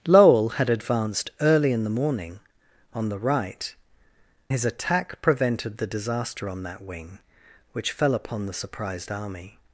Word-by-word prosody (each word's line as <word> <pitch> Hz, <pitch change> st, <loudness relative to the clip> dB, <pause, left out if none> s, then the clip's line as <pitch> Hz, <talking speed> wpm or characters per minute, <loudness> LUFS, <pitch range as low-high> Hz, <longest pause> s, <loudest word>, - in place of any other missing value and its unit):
Lowell 170 Hz, -, +10 dB
had 130 Hz, +2 st, 0 dB
advanced 110 Hz, -3 st, -1 dB
early 150 Hz, -2 st, +5 dB
in 115 Hz, -2 st, 0 dB
the 105 Hz, -, -3 dB
morning 110 Hz, -, -2 dB, 0.5 s
on 110 Hz, -1 st, -3 dB
the 100 Hz, -1 st, -6 dB
right, 125 Hz, -5 st, -2 dB, 0.8 s
his 125 Hz, -3 st, 0 dB
attack 170 Hz, +10 st, -1 dB
prevented 120 Hz, -7 st, +1 dB
the 110 Hz, -, -3 dB
disaster 115 Hz, -1 st, -4 dB
on 95 Hz, 0 st, -8 dB
that 90 Hz, +2 st, -10 dB
wing 90 Hz, 0 st, -13 dB, 0.5 s
which -, -, -3 dB
fell 145 Hz, -3 st, +2 dB
upon 105 Hz, -4 st, -4 dB
the 100 Hz, -, -8 dB
surprised 95 Hz, 0 st, -7 dB
army. 100 Hz, -2 st, -9 dB
110 Hz, 150 wpm, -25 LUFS, 100-130 Hz, 0.8 s, Lowell